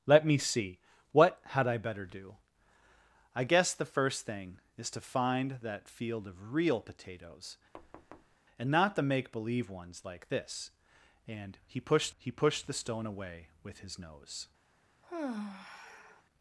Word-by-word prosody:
Let 150 +2 +10
me 150 -2 +6
see; 105 -9 -1 0.3
what - - +8
had 135 -1 +1
I 120 - +2
better 110 -3 -5
do? 95 +1 -16 1.0
I 125 - +1
guess 180 +6 +6
the 160 -3 -4
first 135 -2 0
thing 95 -4 -10 0.2
is 115 - -5
to - - -8
find 130 +1 0
that 105 -4 -8
field 115 -3 -6
of 100 +5 -14
real 165 0 +3
potatoes, 90 -3 -15 1.0
and 120 +3 -3
not 195 +7 +5
the 160 - +1
make 135 -2 0
believe 115 0 -3
ones 90 -2 -13
like 90 -2 -13
this," - - -5 0.6
and 100 -4 -12
he 110 +9 -7
pushed 155 +4 +2
he 125 - -8
pushed 150 +4 +2
the 140 - -6
stone 115 -4 -4
away 90 -6 -10
with 100 +4 -15
his 95 -3 -11
nose. 80 -5 -11
115 Hz, 145 wpm, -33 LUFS, 95-135 Hz, 1.0 s, Let